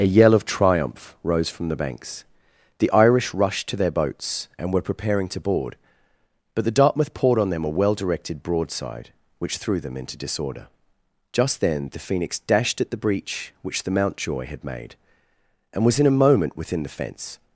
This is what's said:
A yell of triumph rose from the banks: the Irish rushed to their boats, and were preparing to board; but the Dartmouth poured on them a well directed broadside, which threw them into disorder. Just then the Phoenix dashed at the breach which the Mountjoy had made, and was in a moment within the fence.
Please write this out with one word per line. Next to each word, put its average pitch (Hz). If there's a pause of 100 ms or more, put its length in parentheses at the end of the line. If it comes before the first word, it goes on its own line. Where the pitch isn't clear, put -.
A 98
yell 113
of 104
triumph 85
rose 82
from 85
the 80
banks: 69 (540)
the -
Irish 117
rushed 98
to -
their 95
boats, - (100)
and 90
were 92
preparing 101
to 92
board; 80 (800)
but 110
the 113
Dartmouth 139
poured 123
on 101
them 82
a 78
well 101
directed 87
broadside, 71 (260)
which -
threw 98
them 67
into 65
disorder. 67 (640)
Just -
then 73
the -
Phoenix 87
dashed 113
at 120
the 110
breach -
which -
the 95
Mountjoy 85
had 71
made, 60 (760)
and 104
was 120
in 147
a 135
moment 135
within 80
the 71
fence. - (180)